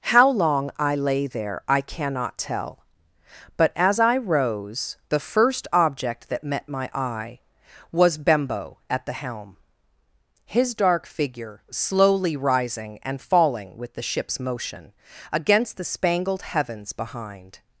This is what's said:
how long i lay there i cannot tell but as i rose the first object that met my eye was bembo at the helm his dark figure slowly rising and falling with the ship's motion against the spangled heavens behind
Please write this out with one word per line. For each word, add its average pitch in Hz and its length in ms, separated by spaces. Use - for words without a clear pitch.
how 247 240
long 151 480
i 147 180
lay 139 320
there 104 400
i 139 140
cannot 135 580
tell - 460
but 160 200
as 190 240
i 233 180
rose 131 800
the 151 100
first - 520
object 143 580
that - 140
met 143 240
my 131 240
eye 117 500
was 170 260
bembo 139 600
at 131 160
the 135 80
helm 110 440
his 247 300
dark 185 320
figure 113 640
slowly 190 680
rising 127 680
and 135 180
falling 120 560
with 120 160
the - 80
ship's - 380
motion 120 540
against 208 460
the 180 80
spangled 180 560
heavens 117 520
behind 104 680